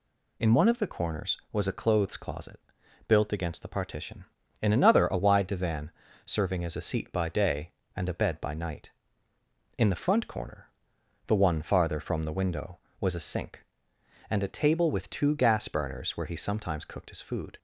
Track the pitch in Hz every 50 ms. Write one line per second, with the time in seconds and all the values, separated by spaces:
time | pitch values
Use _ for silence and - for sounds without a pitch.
0 | _ _ _ _ _ _ _ _ 113 110 113 139 185 226 240 - 202 - - -
1 | 87 85 80 80 - - - - _ _ - 107 98 98 - - - 113 107 107
2 | 101 - - - - - - - - - - - _ _ _ _ _ _ _ _
3 | - - 110 107 107 - 107 92 90 85 82 - - - - 101 92 - - 78
4 | - - - 90 90 _ _ _ _ _ _ _ - 104 104 123 170 214 233 104
5 | 87 - - 90 95 101 101 101 98 - 98 90 92 85 80 73 76 78 _ _
6 | _ _ - - _ - - - 101 87 92 87 87 85 - 82 - - - 120
7 | - - - 87 85 82 - 104 101 85 71 73 78 - _ _ _ _ _ -
8 | 92 87 85 - 107 90 76 - - - 76 80 85 82 73 73 - - _ _
9 | _ _ _ _ _ _ _ _ _ _ _ _ _ _ _ - 117 104 92 -
10 | - - 202 233 - - - - 58 - - - - _ _ _ _ _ _ _
11 | _ _ _ _ _ - 110 98 98 90 82 78 76 - 104 92 85 80 78 76
12 | - - 87 80 80 78 78 92 95 92 82 76 - - - _ _ _ _ _
13 | 107 95 85 85 - - - 110 69 - - - _ _ _ _ _ _ _ _
14 | _ _ _ - - - - 104 98 95 - - - 147 160 160 175 160 117 95
15 | - - - - 143 143 151 147 131 117 110 107 - - - 78 71 65 65 62
16 | - - - - 80 73 85 - - - 104 107 - 90 78 78 - - - -
17 | - - - - - - 123 104 80 - - -